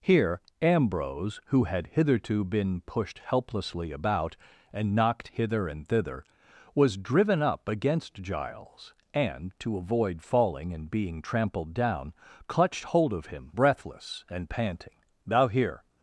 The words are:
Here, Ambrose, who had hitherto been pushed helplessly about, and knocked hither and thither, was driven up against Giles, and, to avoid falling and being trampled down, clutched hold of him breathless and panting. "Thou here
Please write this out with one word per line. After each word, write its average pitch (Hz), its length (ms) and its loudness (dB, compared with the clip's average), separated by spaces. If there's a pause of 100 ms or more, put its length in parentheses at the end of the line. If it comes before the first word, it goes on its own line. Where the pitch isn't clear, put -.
Here, 107 380 4 (220)
Ambrose, 95 760 0 (100)
who 131 160 4
had 87 200 -2
hitherto 120 580 2
been 95 380 0
pushed - 380 -4
helplessly 90 720 -2
about, 80 440 -2 (380)
and 104 220 0
knocked 113 320 2
hither 107 420 -2
and 76 220 -8
thither, 76 340 -2 (500)
was 135 240 4
driven 160 460 2
up 110 240 -2
against 110 560 -2
Giles, 87 720 -8 (180)
and, 90 460 -4
to 113 180 -4
avoid 92 460 0
falling 87 500 0
and 78 160 -8
being 90 320 -4
trampled 92 520 -2
down, 85 400 -2 (340)
clutched - 380 0
hold 160 280 2
of 82 140 -6
him 69 260 -12
breathless - 760 0
and 90 200 -6
panting. - 500 -6 (280)
"Thou 120 220 4
here 98 340 -2 (200)